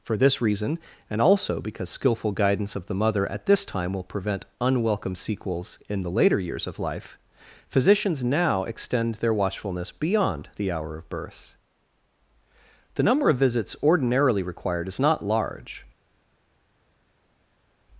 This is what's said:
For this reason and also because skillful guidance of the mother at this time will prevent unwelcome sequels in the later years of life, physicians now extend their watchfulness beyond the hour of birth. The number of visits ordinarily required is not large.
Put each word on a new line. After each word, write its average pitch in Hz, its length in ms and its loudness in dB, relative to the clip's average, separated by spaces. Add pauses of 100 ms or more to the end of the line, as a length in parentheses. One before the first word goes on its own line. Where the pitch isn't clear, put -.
For 110 140 -2
this 135 240 4
reason 107 380 0 (300)
and 107 120 0
also 131 400 4
because 104 280 -6
skillful 113 420 0
guidance 101 440 0
of 92 120 -6
the 98 80 -4
mother 104 320 2
at - 180 -8
this 196 200 4
time 92 280 -2
will 95 100 -4
prevent 98 440 -4 (120)
unwelcome 113 560 0
sequels 90 640 -6 (100)
in 101 120 -2
the 87 100 -4
later 131 280 2
years 82 280 -4
of - 120 -10
life, 78 380 -6 (520)
physicians 156 540 2
now 127 400 2
extend 113 520 -2
their 113 180 0
watchfulness 95 580 -2
beyond 156 640 -2
the 98 160 -2
hour 78 260 -4
of 80 120 -14
birth. - 480 -10 (1400)
The 139 80 0
number 247 260 4
of 139 80 4
visits 120 460 0
ordinarily 131 600 2
required 87 460 -4
is 95 100 -8
not 143 260 0
large. 104 600 -4 (2250)